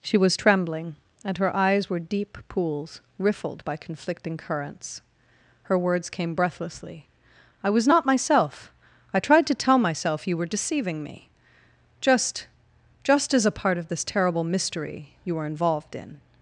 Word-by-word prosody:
She 220 Hz, -, +2 dB
was 190 Hz, -1 st, +4 dB
trembling, 170 Hz, -7 st, +2 dB, 0.3 s
and 190 Hz, -3 st, -4 dB
her 190 Hz, -2 st, +1 dB
eyes 195 Hz, 0 st, +2 dB
were 180 Hz, -2 st, -2 dB
deep 200 Hz, +5 st, -5 dB
pools, 160 Hz, -4 st, -4 dB, 0.2 s
riffled 205 Hz, +1 st, -2 dB
by 150 Hz, -1 st, -4 dB
conflicting 165 Hz, +1 st, -8 dB
currents. 150 Hz, -3 st, -7 dB, 0.6 s
Her 190 Hz, -, +2 dB
words 180 Hz, -1 st, 0 dB
came 170 Hz, -3 st, -5 dB
breathlessly: 170 Hz, -2 st, -4 dB, 0.6 s
"I 200 Hz, -, +2 dB
was 230 Hz, +5 st, +3 dB
not 330 Hz, -1 st, +6 dB
myself 270 Hz, +3 st, +2 dB, 0.4 s
I 190 Hz, -, +4 dB
tried 305 Hz, -, +6 dB
to 290 Hz, -, +2 dB
tell 260 Hz, +1 st, +4 dB
myself 165 Hz, -, -1 dB
you 175 Hz, -, 0 dB
were 170 Hz, +1 st, -2 dB
deceiving 200 Hz, -, -2 dB
me 145 Hz, -, -14 dB, 0.7 s
just 260 Hz, -2 st, +2 dB, 0.6 s
just 280 Hz, 0 st, +3 dB
as 245 Hz, -5 st, +5 dB
a 210 Hz, -, +4 dB
part 190 Hz, -3 st, 0 dB
of 170 Hz, -2 st, -7 dB
this 170 Hz, -3 st, -3 dB
terrible 180 Hz, -4 st, 0 dB
mystery 165 Hz, -4 st, -4 dB
you 175 Hz, -3 st, -3 dB
were 155 Hz, -1 st, -4 dB
involved 155 Hz, 0 st, -2 dB
in. 145 Hz, -, -14 dB
180 Hz, 155 wpm, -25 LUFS, 165-205 Hz, 0.7 s, not